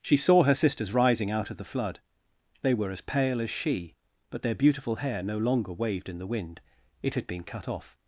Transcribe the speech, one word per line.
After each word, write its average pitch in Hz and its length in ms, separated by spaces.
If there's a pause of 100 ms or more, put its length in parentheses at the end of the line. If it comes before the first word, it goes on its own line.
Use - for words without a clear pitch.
She - 160
saw 180 260
her 139 120
sisters 117 400
rising 120 360
out 107 200
of 98 80
the 98 60
flood. 104 360 (600)
They 131 120
were 104 180
as 92 100
pale 131 400
as 113 80
she, 92 460 (340)
but 131 120
their 117 140
beautiful 131 420
hair 120 260
no 104 140
longer 110 360
waved 98 360
in 87 100
the 92 80
wind; 92 340 (400)
it 139 140
had 123 120
been 90 160
cut - 240
off. 98 300 (120)